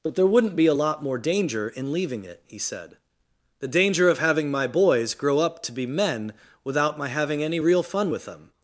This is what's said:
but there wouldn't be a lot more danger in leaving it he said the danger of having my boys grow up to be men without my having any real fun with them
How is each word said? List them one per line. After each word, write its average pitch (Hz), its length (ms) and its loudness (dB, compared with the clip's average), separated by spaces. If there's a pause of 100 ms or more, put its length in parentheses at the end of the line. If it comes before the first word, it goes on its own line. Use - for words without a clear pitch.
but 156 120 -4
there 185 120 4
wouldn't 214 280 4
be 160 100 4
a 156 80 6
lot 151 320 0
more 131 160 -4
danger 131 500 -2
in 135 220 -6
leaving 139 340 -4
it 87 220 -16
he 107 120 -16
said 87 380 -10 (600)
the 139 80 -8
danger 180 420 2
of 165 100 2
having 156 320 0
my 135 160 -2
boys 123 480 2
grow 143 240 0
up 165 240 -2
to 127 100 -10
be 127 140 -6
men 131 460 -4 (300)
without 147 340 -2
my 139 120 -6
having 147 340 -2
any 165 160 -2
real 170 240 4
fun 196 300 -2
with 110 160 -4
them 78 260 -16 (120)